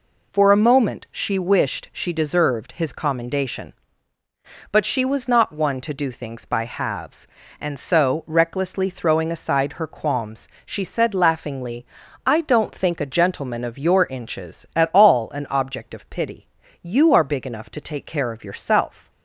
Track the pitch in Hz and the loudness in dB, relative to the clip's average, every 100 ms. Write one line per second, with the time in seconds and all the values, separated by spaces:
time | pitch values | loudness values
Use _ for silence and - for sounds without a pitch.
0 | _ _ _ - 196 202 220 262 202 113 | _ _ _ 4 6 6 6 6 4 -2
1 | - - - 190 180 196 143 - - - | -10 -8 -2 -2 2 4 2 -2 -10 -6
2 | - 160 151 175 156 117 - - 160 - | -4 -2 0 2 2 0 -6 -4 -4 -2
3 | 151 127 120 143 131 - 82 _ _ _ | -4 -2 -2 -2 -2 -6 -12 _ _ _
4 | _ _ _ _ - - - 208 - - | _ _ _ _ -20 -20 0 0 2 -2
5 | 262 277 - 240 214 151 151 131 139 139 | 0 0 2 2 2 0 -2 -2 -6 -4
6 | 139 120 113 117 - 117 117 - 123 98 | -6 -6 -10 -8 -4 -2 -2 -4 -4 -4
7 | 80 - - _ - - 147 143 - 170 | -8 -10 -10 _ -20 -10 -8 -8 0 2
8 | 135 156 - 160 165 190 185 - 190 - | 2 0 0 0 2 0 -4 -2 -4 -2
9 | 165 156 160 165 - 139 143 - 160 - | 0 2 0 -4 -2 0 -2 -4 -8 -4
10 | 156 127 107 110 - - - - 185 - | -2 -2 -4 -8 -10 -12 -8 -6 -4 0
11 | 233 196 170 160 151 135 123 120 - - | 0 4 2 2 -6 -6 -6 -8 -12 -20
12 | - - - 320 302 240 196 - 180 170 | -20 -6 0 0 2 2 2 -2 -2 0
13 | 139 170 180 - 131 120 120 120 151 190 | -2 2 2 0 -6 -4 -6 -2 2 2
14 | 175 131 113 - 87 - - 165 165 185 | 2 -2 -8 -8 -8 -10 -4 0 2 6
15 | 208 127 113 143 147 135 135 127 - 110 | 6 6 0 -6 -2 -2 -2 -6 -10 -14
16 | - - 135 98 _ _ _ _ 170 220 | -10 -6 -6 -8 _ _ _ _ -2 4
17 | 330 220 143 139 123 113 - - - 147 | 6 6 2 -4 -4 -10 -10 -10 -8 -8
18 | - 156 123 113 104 - - 214 113 - | -6 -4 -4 -6 -10 -8 0 0 0 -12
19 | _ _ | _ _